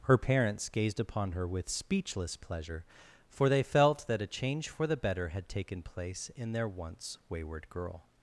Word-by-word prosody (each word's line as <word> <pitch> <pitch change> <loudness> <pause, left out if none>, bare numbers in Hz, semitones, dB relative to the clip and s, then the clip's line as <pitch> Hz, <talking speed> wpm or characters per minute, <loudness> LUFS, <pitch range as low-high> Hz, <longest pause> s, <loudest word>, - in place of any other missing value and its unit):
Her 130 -1 +9
parents 125 -6 +3
gazed 110 -1 0
upon 105 -5 -2
her 90 0 -2
with 90 0 -4
speechless 115 - -1
pleasure, 80 -1 -8 0.4
for 135 -1 +4
they 135 0 +6
felt 145 +1 +6
that 110 -3 +1
a - - -3
change 145 +7 -2
for 160 - -1
the 160 -1 +2
better 95 -7 -1
had 90 +2 -7
taken 95 -2 -5
place 90 +2 -7
in 115 -4 -6
their 115 -1 0
once 85 -4 -9
wayward 80 -2 -8
girl. 90 -1 -8
100 Hz, 180 wpm, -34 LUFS, 90-130 Hz, 0.4 s, Her